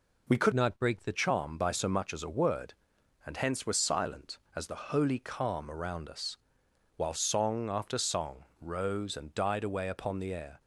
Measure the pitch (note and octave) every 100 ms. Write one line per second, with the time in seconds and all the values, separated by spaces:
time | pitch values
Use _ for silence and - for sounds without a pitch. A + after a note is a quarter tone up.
0 | _ _ - B2 - B2+ B2 - A#2+ A#2
1 | - G#2 - A#2+ D2 D#2+ F2+ F2 F#2+ F#2+
2 | F#2 D#2+ D#2+ G#2+ G#2+ D2 B1 - _ _
3 | _ _ - - C3 B2+ - - - D#2
4 | F2 C#2 - - _ - D#2+ - - C#3+
5 | C#3+ B2+ - - B2+ E2+ D2+ D#2 F2 E2+
6 | D2+ - - - _ _ _ _ _ -
7 | D#2+ E2 - G#2+ G#2+ A2+ A2+ G2+ G#2 B2
8 | - F#2 D2+ C2 D2 _ D#2+ F2 G2 G2+
9 | G2+ - D#2 - G2 G#2 G#2 F#2+ F#2+ F#2
10 | G#2 F#2+ F#2+ F2+ D2 C#2+